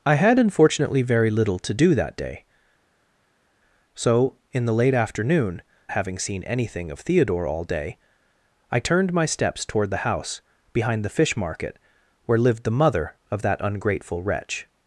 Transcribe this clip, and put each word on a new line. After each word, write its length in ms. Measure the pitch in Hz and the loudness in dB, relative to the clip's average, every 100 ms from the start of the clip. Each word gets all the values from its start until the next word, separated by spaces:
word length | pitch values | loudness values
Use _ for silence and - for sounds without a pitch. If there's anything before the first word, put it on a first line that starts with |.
I 120 | 143 | 2
had 240 | 147 202 247 | 4 4 4
unfortunately 640 | 220 - 156 - 143 135 | 4 6 4 4 0 0
very 260 | 123 117 113 | 2 2 4
little 300 | 107 104 90 | 2 0 0
to 160 | - | -4
do 180 | 110 175 | 2 4
that 240 | 127 73 - | 4 0 -6
day, 280 | 65 - _ _ _ _ _ _ _ _ _ _ _ _ _ _ _ | -10 -10 _ _ _ _ _ _ _ _ _ _ _ _ _ _ _
so 440 | - 120 117 127 _ _ | -4 0 2 0 _ _
in 140 | 127 117 | -4 0
the 80 | |
late 200 | 110 127 | 2 2
afternoon, 680 | 127 110 - 113 170 107 85 _ _ - | 2 -2 -2 0 0 0 -6 _ _ -8
having 260 | 107 95 92 | -6 -4 -6
seen 280 | - 95 | -6 -6
anything 440 | - 123 113 87 85 | -6 -4 -4 -6 -10
of 120 | 71 | -8
Theodore 440 | - 180 131 87 | 0 2 2 0
all 200 | 85 80 | -2 -4
day, 320 | 82 82 76 - _ _ _ _ _ _ _ | -4 -6 -6 -12 _ _ _ _ _ _ _
I 80 | 120 | -4
turned 340 | - 175 190 | 0 0 2
my 120 | 175 | 0
steps 400 | 156 - 98 - | -2 -2 -2 -2
toward 260 | - 110 101 | -4 -2 -2
the 160 | 98 120 | -2 -4
house 340 | 87 - - _ _ _ | -4 -6 -14 _ _ _
behind 300 | 120 113 113 | -4 -2 -2
the 120 | 104 | -2
fish 200 | - 156 | 0 0
market 440 | - 85 80 80 - _ _ _ _ - | 0 -4 -6 -10 -10 _ _ _ _ 0
where 120 | 113 | 2
lived 240 | 123 117 | 4 2
the 80 | 117 | -2
mother 460 | 117 156 92 76 _ _ | 2 2 0 -4 _ _
of 120 | 104 | -4
that 200 | 101 - | -2 -2
ungrateful 640 | 101 101 104 95 - 87 | -2 -2 -2 -4 -6 -6
wretch. 460 | 95 78 - - - _ | -4 -4 -6 -12 -12 _